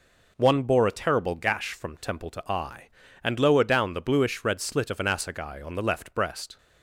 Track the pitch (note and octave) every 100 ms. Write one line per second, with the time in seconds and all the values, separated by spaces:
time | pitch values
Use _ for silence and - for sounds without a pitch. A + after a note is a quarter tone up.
0 | _ _ _ - B2+ C#3 B2 B2+ G#2+ -
1 | - C3+ F2+ E2 - - - - E2 D2+
2 | - E2 E2 - - F#2+ C#2+ C2+ - _
3 | - - A2+ A#2 D3 D3 A2+ B2+ G#2 F2
4 | G#2 C#3 B2 - A2+ G2 - D3 A#2 G2+
5 | G2 F#2+ - - D2 C#2 D2+ F2 A2 E2+
6 | - - F2+ - - - _ _